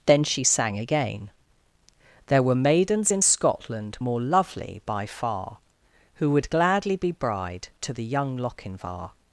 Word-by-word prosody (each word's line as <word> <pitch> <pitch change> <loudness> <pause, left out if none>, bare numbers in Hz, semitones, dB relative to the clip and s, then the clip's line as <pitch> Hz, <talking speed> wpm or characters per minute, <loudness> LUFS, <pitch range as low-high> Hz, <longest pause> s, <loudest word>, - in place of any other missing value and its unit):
Then 150 0 +7
she 145 -2 -1
sang 110 -5 +3
again: 115 -5 -3 1.0
"There 135 -2 +5
were 130 0 +2
maidens 185 +11 +3
in 195 -1 +1
Scotland 110 - +2
more 120 -1 -3
lovely 130 - -1
by 105 -2 -4
far, 105 -3 -7 0.6
Who 150 - 0
would 145 0 +1
gladly 190 +4 +2
be 180 -1 -2
bride 95 - -6
to 140 - -5
the 115 -2 -8
young 135 +2 -3
Lochinvar." 95 -7 -9
130 Hz, 140 wpm, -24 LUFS, 105-155 Hz, 1.0 s, Then